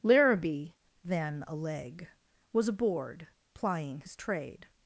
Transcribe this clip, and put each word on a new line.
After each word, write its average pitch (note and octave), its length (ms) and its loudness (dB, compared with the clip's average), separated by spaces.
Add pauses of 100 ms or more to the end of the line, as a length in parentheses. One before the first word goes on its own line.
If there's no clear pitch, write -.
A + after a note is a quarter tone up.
"Larrabee, F3 680 4 (300)
then D#3 440 -4
a D#3+ 60 -10
leg, D#3 560 -8 (440)
was A3+ 160 2
aboard, F3 580 -4 (260)
plying D#3 480 -4
his - 140 -18
trade. - 520 -6 (200)